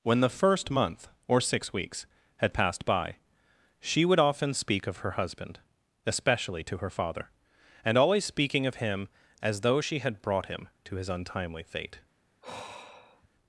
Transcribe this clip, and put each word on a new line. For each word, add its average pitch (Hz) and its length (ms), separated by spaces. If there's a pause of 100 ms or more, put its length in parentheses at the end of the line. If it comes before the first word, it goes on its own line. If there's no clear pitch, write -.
When 120 180
the 127 80
first 190 420
month 127 380 (180)
or 123 120
six - 320
weeks - 360 (300)
had - 180
passed 92 300
by 87 320 (640)
she - 240
would 175 160
often 143 340
speak - 320
of 98 120
her 95 140
husband, - 480 (460)
especially 104 600
to 98 120
her 95 140
father, - 380 (560)
and 113 120
always 180 280
speaking 139 420
of 127 80
him 98 340 (320)
as 107 200
though 127 200
she 151 200
had 113 240
brought 95 240
him - 220 (180)
to 95 100
his 92 140
untimely 87 540
fate. - 360 (1500)